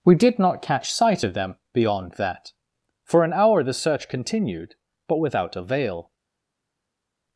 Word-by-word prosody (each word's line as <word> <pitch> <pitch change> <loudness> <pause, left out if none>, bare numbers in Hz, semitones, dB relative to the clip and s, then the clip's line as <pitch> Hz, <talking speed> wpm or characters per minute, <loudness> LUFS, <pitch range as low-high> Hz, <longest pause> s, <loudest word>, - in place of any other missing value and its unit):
We 180 0 +9
did 240 +6 +4
not 180 -2 +2
catch - - -2
sight 220 - +2
of 110 -6 -1
them 95 -2 -5 0.2
beyond 100 -7 0
that!" - - -6 0.5
For 170 0 +4
an 165 +2 -1
hour 210 0 +5
the 130 0 -3
search 150 +1 -2
continued, 130 - -5 0.3
but - - 0
without - - -2
avail. 90 -4 -4
135 Hz, 145 wpm, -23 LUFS, -, 0.5 s, We